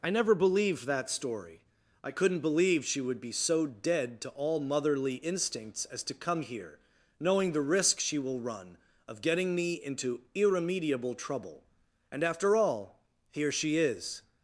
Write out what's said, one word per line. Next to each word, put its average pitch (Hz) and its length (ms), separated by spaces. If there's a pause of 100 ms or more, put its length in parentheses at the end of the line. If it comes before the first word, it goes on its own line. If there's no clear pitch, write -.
I 165 60
never 220 240
believed 190 520
that 135 260
story; 98 520 (400)
I 139 60
couldn't 180 300
believe 160 440
she - 180
would 123 200
be 120 100
so 160 360
dead 123 540
to - 80
all 151 300
motherly 139 560
instincts 131 720
as 127 180
to - 100
come 170 280
here, 95 380 (400)
knowing 190 320
the 151 80
risk 175 400
she - 180
will 131 220
run 101 380 (280)
of 101 140
getting 175 340
me 175 200
into 127 480 (120)
irremediable 170 840
trouble. 95 480 (460)
And 143 140
after 170 320
all, 123 440 (300)
here 147 220
she 151 240
is! 139 460 (220)